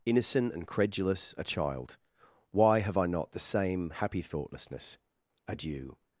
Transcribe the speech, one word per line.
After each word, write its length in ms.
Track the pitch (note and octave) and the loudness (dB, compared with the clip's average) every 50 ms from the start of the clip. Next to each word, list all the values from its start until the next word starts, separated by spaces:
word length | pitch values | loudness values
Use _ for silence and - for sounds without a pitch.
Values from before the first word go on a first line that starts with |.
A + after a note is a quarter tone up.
| _ | _
Innocent 500 | A#2 A#2 B2 A2+ - - C3+ A#2+ A#2+ - | 4 4 4 4 4 2 2 0 0 -4
and 120 | E2+ E2+ | -6 -8
credulous 680 | - - - G2+ G#2 G#2 - F#2+ F#2 F#2+ F#2+ - - - | -4 0 2 2 2 2 0 2 2 0 0 -2 -6 -6
a 60 | - - | -6 -6
child, 540 | - - F#2 D#2+ C#2+ C2+ C2 B1 - - _ _ _ _ _ - - _ _ _ _ | -4 -2 0 0 0 -2 -4 -8 -10 -14 _ _ _ _ _ -20 -20 _ _ _ _
why 300 | - G2 A2 A2 A2 A2 | 4 6 6 8 6 4
have 180 | G2+ G#2 F2+ | 2 2 2
I 80 | G2 F2+ | 2 2
not 280 | F2 F2 E2 - - - | 2 0 -2 -4 -4 -6
the 60 | A#2 | -4
same 520 | - - - G#2 G2 F#2 F#2 F#2 F2 E2 | -2 0 0 0 0 0 0 -2 -4 -4
happy 320 | - - G#2 G2+ - F#2 E2 | -2 -2 -4 -2 -2 -4 -6
thoughtlessness? 720 | - - D2+ C#2+ - - - - - C#2 C2 - - - _ _ _ _ _ _ _ _ _ _ | -4 -6 -8 -8 -8 -10 -12 -10 -10 -10 -12 -10 -12 -12 _ _ _ _ _ _ _ _ _ _
Adieu! 500 | - - D2 D2+ D#2 D2 C2+ C2+ C2 - _ _ _ _ _ | -10 -10 -8 -6 -6 -6 -6 -8 -12 -16 _ _ _ _ _